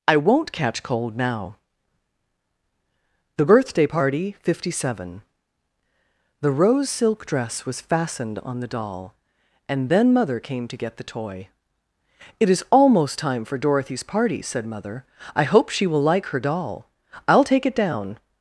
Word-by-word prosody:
I 155 0 +7
won't 265 - +3
catch 115 -1 -3
cold 120 -3 -4
now." 115 -6 -4 1.8
THE 150 - +2
BIRTHDAY 210 - +6
PARTY 155 +6 -1
fifty 175 0 -3
seven 100 - -7 1.2
The 145 -1 +1
rose 240 - +3
silk 220 -4 0
dress 125 -7 -4
was 130 -1 -6
fastened 140 - -3
on 125 +3 -9
the 125 - -8
doll, 100 -6 -9 0.5
and 135 -1 -3
then 230 +9 +5
Mother 230 - +1
came 125 -1 -8
to 130 - -12
get 115 -1 -8
the - - -13
toy. 95 -5 -10 0.9
"It 220 -4 +4
is 185 -1 +3
almost 245 - +6
time 130 -6 -3
for 140 +5 -6
Dorothy's 135 -2 -1
party," 225 - -2
said 120 -4 -6
Mother. 110 +4 -11 0.3
"I 150 - +3
hope 215 +9 +4
she 200 - 0
will 150 -4 +1
like 170 +6 +2
her 140 - -3
doll. 145 +7 -5 0.4
I'll 270 - +7
take 265 0 +2
it 260 - -1
down." 110 - -3
140 Hz, 155 wpm, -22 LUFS, 120-195 Hz, 1.8 s, I